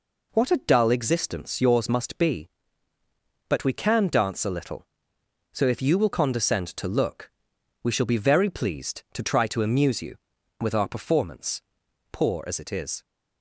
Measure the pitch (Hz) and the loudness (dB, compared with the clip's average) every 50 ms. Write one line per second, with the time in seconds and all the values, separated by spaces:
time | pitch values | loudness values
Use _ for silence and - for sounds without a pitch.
0 | _ _ _ _ _ _ _ 220 247 - 359 269 - - 139 120 117 113 123 127 | _ _ _ _ _ _ _ 0 2 2 0 0 4 2 4 4 6 4 2 0
1 | 117 107 165 165 - - - 78 - - - - 127 123 120 120 110 - 123 123 | 2 0 0 -2 -2 -6 -6 -8 -8 -8 -2 2 4 6 6 4 4 0 -2 -2
2 | - - - _ 170 165 120 78 80 _ _ _ _ _ _ _ _ _ _ _ | -2 -6 -2 _ 0 0 0 -4 -8 _ _ _ _ _ _ _ _ _ _ _
3 | _ _ _ _ _ _ _ _ _ _ 147 - - 135 127 - - 208 226 226 | _ _ _ _ _ _ _ _ _ _ -2 0 0 -2 -2 0 0 2 2 2
4 | 208 165 - 120 101 95 90 - - 104 92 87 - - 82 - _ _ _ _ | 2 2 2 2 2 2 -2 -4 -4 -2 -2 -4 -6 -8 -10 -12 _ _ _ _
5 | _ _ _ _ _ _ _ _ _ _ _ - 143 127 120 - 135 135 165 196 | _ _ _ _ _ _ _ _ _ _ _ 0 0 0 2 0 2 2 2 2
6 | 214 202 - - 156 131 120 117 - - 120 98 90 87 - - - 90 101 135 | 2 0 2 0 0 0 0 -2 0 0 0 -2 -2 -6 -8 -6 -6 -2 0 0
7 | 123 85 - - - - _ _ _ _ _ _ _ _ _ _ - 120 113 - | 0 -2 -4 -10 -20 -20 _ _ _ _ _ _ _ _ _ _ -4 -2 0 0
8 | 123 110 120 110 101 135 143 170 202 202 - - 127 101 113 135 131 - - - | 0 0 0 2 4 4 4 4 2 0 -2 -2 -4 -4 -4 -4 -10 -10 -12 -12
9 | _ _ _ - 113 - - 127 113 110 - 117 107 107 117 135 143 139 113 - | _ _ _ -8 -4 0 0 0 0 0 0 -2 0 2 2 2 2 2 0 -2
10 | 85 64 - - _ _ _ _ _ _ _ _ 113 110 - 107 101 - - 117 | -6 -10 -12 -16 _ _ _ _ _ _ _ _ -4 0 0 0 0 -2 -4 -10
11 | - - 165 151 107 85 65 - - - - - _ _ _ _ _ _ _ _ | -2 2 2 2 2 -2 -8 -10 -8 -8 -8 -10 _ _ _ _ _ _ _ _
12 | _ _ - - 165 120 92 80 - - - - 76 - 104 92 73 - - - | _ _ -4 0 0 0 0 -2 -6 -8 -8 -8 -8 -6 -6 -6 -6 -8 -12 -14
13 | _ _ _ _ _ _ _ _ | _ _ _ _ _ _ _ _